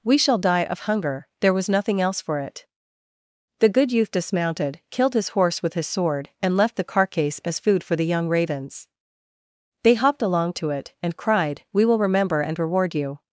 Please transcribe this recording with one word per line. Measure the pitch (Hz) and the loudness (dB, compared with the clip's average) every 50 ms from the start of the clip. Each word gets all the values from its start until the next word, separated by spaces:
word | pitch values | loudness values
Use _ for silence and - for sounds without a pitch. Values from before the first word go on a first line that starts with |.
| _ | _
We | 220 269 | 2 2
shall | 294 - - 254 196 | 4 4 2 2 2
die | 180 185 175 175 170 | 2 2 2 2 0
of | - - - | -2 -4 -6
hunger, | - - 214 214 170 147 135 135 - _ _ _ | -4 -2 -2 -2 -2 -4 -4 -6 -10 _ _ _
there | - 190 185 | 0 2 2
was | 190 185 - | 2 0 0
nothing | 196 196 202 - 202 196 | 0 0 0 0 -2 0
else | 185 185 190 - | 0 -2 -2 -4
for | - - 151 143 | -6 -4 -4 -4
it.' | 139 - _ - _ _ _ _ _ _ _ _ _ _ _ _ _ _ _ _ _ _ _ _ | -4 -8 _ -18 _ _ _ _ _ _ _ _ _ _ _ _ _ _ _ _ _ _ _ _
The | 220 220 | 2 4
good | 190 262 285 247 | 4 2 2 4
Youth | 247 226 220 - | 2 0 0 2
dismounted, | - 185 170 - - 175 170 165 160 - 156 139 143 - _ _ | -2 -4 -2 -2 -2 -2 0 -2 -2 -2 -4 -4 -4 -10 _ _
killed | - - 254 269 254 | -2 0 0 2 2
his | 226 202 - | -2 -2 0
horse | - 202 185 175 170 - | 0 2 2 2 0 -2
with | - 165 - | -4 -4 -4
his | 175 156 | -4 -6
sword, | - - 202 180 165 147 139 143 - _ _ | -4 -4 -2 -2 -2 -2 -4 -6 -10 _ _
and | - 185 185 | -2 0 2
left | 190 208 233 _ | 2 0 0 _
the | - 175 | -6 -8
carcase | - - 202 190 - - 170 151 147 - - - | -2 0 0 0 0 0 -2 -2 -2 -4 -6 -8
as | 170 160 - | -8 -8 -2
food | - 214 202 180 - | 0 0 0 0 0
for | - 175 | -2 -2
the | 160 165 | -2 0
young | 165 175 170 170 | -2 -2 -2 0
Ravens. | 165 165 170 170 160 147 135 135 - - - - _ _ _ _ _ _ _ _ _ _ _ _ _ _ _ _ _ _ _ - | 0 0 0 0 -2 -4 -8 -8 -14 -16 -20 -20 _ _ _ _ _ _ _ _ _ _ _ _ _ _ _ _ _ _ _ 4
They | 226 240 | 4 4
hopped | 220 233 277 285 _ 233 | 6 2 0 2 _ -2
along | 190 180 170 170 170 175 | 0 2 0 0 -2 -4
to | - 160 151 | -4 -4 -4
it, | 143 139 - - _ _ | -4 -4 -6 -12 _ _
and | - 170 170 | -6 -6 -6
cried: | - - 226 220 196 160 147 143 - _ _ - | -4 -2 0 0 0 0 -2 -4 -8 _ _ 2
'We | 196 220 | 2 4
will | 226 233 220 | 4 4 2
remember | 214 190 190 196 196 185 175 151 | 2 0 2 0 0 0 0 -2
and | 147 151 160 | -2 -2 -4
reward | 165 165 160 175 185 185 175 - | -4 -4 -2 0 0 -2 0 -2
you.' | 151 143 139 139 - _ _ _ | -4 -4 -4 -6 -10 _ _ _